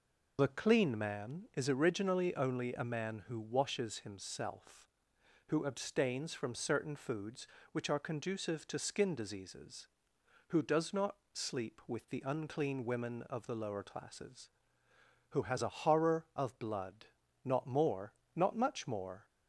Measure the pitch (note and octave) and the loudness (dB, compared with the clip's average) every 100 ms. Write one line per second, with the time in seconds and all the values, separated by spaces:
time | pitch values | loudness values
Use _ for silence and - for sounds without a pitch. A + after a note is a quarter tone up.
0 | _ _ _ - C#3 - G#3+ A#3 F3 G#2+ | _ _ _ 2 2 4 6 8 6 2
1 | G#2 G#2 G#2+ D#3+ A3 - C3 C3 E3 F3 | 0 -2 -6 -8 -6 -2 2 6 4 4
2 | F#3+ F#3 F3+ - C3 B2+ B2 - A#2+ A#2 | 2 2 2 2 0 2 -2 -2 -2 0
3 | A2 A2 - A#2 A2 B2 C#3 - A2+ - | -2 -6 -6 -8 0 2 2 0 -4 -6
4 | G#2 G2 - - G#2+ - - - - _ | -10 -12 -10 -4 -6 -6 -18 -20 -20 _
5 | _ _ _ _ - D3+ C#3 B2+ - - | _ _ _ _ -2 -2 0 -4 -2 2
6 | C3 B2+ D#3+ - C3 A#2 - C#3+ D#3 C#3+ | 2 0 -6 -4 -4 -4 0 0 0 -8
7 | - A2 G#2 B2 - - - D#3+ - D3 | -4 -4 -4 -10 -16 -20 -6 -6 -2 -2
8 | - D3+ F3+ F#3+ - D#3 - D3 - - | -2 -4 -4 -4 -4 -4 -4 -4 -2 2
9 | G3 C#3 G#2 G2+ F#2+ - D2 - - _ | 2 2 -4 -6 -10 -14 -16 -16 -18 _
10 | _ _ _ - _ E3+ - D3+ E3 G3 | _ _ _ -20 _ 0 4 2 2 0
11 | G3+ - _ - - C3+ A2+ - - A2+ | 0 -2 _ -8 -4 -2 -4 -8 -6 -6
12 | _ B2+ C3+ D#3 D#3 - C#3+ C3+ A#2 B2 | _ -4 -2 -2 -4 -2 0 0 0 0
13 | A#2+ A#2+ - B2 - A2+ G#2+ G2+ F#2+ - | -2 -6 -6 -6 -4 -4 -2 -4 -6 -10
14 | B2+ - C3+ B2+ - _ _ _ _ _ | -12 -14 -14 -14 -20 _ _ _ _ _
15 | - _ _ C#3+ G#2 B2+ A2+ - D#3+ D#3 | -20 _ _ 0 2 0 0 0 4 6
16 | E3 D#3+ - - C3+ _ A2+ G#2 F#2+ G#2+ | 6 2 -2 -2 -2 _ -4 -4 -4 -12
17 | - _ _ _ C3 B2+ - C3 D#3 F#2+ | -20 _ _ _ 0 0 2 2 2 2
18 | G#2 _ _ - F3+ A3+ C4 - - G#2+ | -6 _ _ 2 2 2 0 -2 -4 -4
19 | F#2 F#2 - _ | -4 -10 -16 _